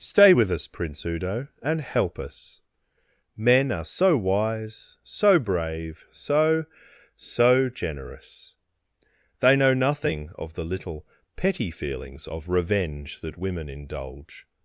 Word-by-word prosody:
"Stay 200 -2 +8
with 115 - +4
us, 85 -1 -2
Prince 80 -3 -7
Udo, 95 +10 -3
and 155 +2 -1
help 130 - -1
us! - - -11 0.7
Men 125 +4 +4
are 80 -9 -3
so 180 - +3
wise, 110 +1 -2
so 200 -4 +4
brave, 80 - -4
so 155 +2 +2 0.5
so 125 +2 +3
generous. 80 - -9 0.9
They 130 +2 +7
know 135 -1 +5
nothing 130 - -1
of 80 - -8
the 80 - -5
little 85 -3 -6 0.3
petty 170 - -1
feelings 75 -4 -7
of 80 +1 -8
revenge 85 -5 -1
that 80 +3 -8
women 85 -6 -4
indulge." 70 0 -11
95 Hz, 125 wpm, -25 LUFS, 80-130 Hz, 0.9 s, Stay